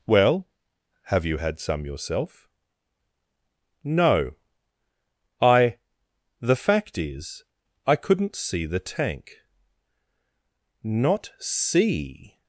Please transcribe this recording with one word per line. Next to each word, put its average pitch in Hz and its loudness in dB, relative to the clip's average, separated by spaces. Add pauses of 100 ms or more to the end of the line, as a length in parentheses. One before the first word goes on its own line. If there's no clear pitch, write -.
"Well, 113 4 (580)
have 90 0
you 80 -2
had 78 -4
some 76 -4
yourself?" 76 -8 (1300)
"No. 143 2 (1040)
I 123 4 (640)
the 120 2
fact 208 -2
is 73 -8 (420)
I 147 2
couldn't 190 -2
see - -8
the 82 -4
tank." - -8 (1400)
"Not 120 -2
see - -4 (120)